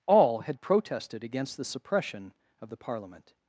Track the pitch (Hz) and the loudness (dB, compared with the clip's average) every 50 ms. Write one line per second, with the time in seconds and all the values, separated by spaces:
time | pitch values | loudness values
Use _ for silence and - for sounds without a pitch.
0 | _ - 196 220 165 120 117 110 - - 143 - - - 190 220 214 - 131 113 | _ 6 8 8 8 6 2 -2 -4 -6 -8 -8 0 2 2 2 2 0 -6 -6
1 | - - - 110 117 113 120 131 135 135 - - 131 - - 131 _ - 202 202 | -6 -10 -12 -12 -10 -6 -6 -6 -6 -6 -6 -10 -8 -8 -8 -12 _ -2 -2 -2
2 | - - - 104 98 95 _ _ _ _ _ _ - 110 117 _ - - 120 110 | -2 -4 -10 -12 -14 -16 _ _ _ _ _ _ -16 -16 -16 _ -10 -8 -8 -8
3 | 101 92 90 80 _ _ _ _ _ | -10 -12 -18 -20 _ _ _ _ _